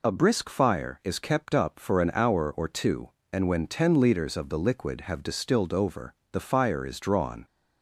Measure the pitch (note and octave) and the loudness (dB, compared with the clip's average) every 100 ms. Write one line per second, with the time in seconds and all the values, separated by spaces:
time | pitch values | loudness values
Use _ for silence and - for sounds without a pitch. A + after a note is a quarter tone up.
0 | A2+ F#2+ G3+ A#3 - - C3 F2+ B1+ B1+ | 0 4 2 2 -6 2 2 2 -4 -6
1 | F#2+ - - D3+ - C#3+ E2 - - F#2 | -6 -6 -2 -2 0 0 0 -4 0 2
2 | F2 - A#2 F#2+ D2+ - D#2+ - A#2 C2 | 2 2 2 2 -2 -4 -6 -2 -2 -2
3 | A#1 _ _ F#2+ F#2 F2 D#2 - E3+ D#3 | -6 _ _ -2 0 0 -2 0 4 6
4 | B2 F#2 D2 F2 C#2 D#2 G2 B2+ C#2+ B1+ | 6 4 0 -6 -4 -2 -2 -2 -6 -8
5 | - D2+ D#2+ - - B2 F2+ F2 G2+ D2+ | -8 -6 -6 -8 0 0 2 0 -2 -4
6 | B1 _ _ F#2 - C3 B2 D2 C2 C2 | -16 _ _ -8 -2 0 2 -2 -6 -6
7 | - G2 C2 A#1 A#1+ _ _ _ | 0 0 0 -6 -16 _ _ _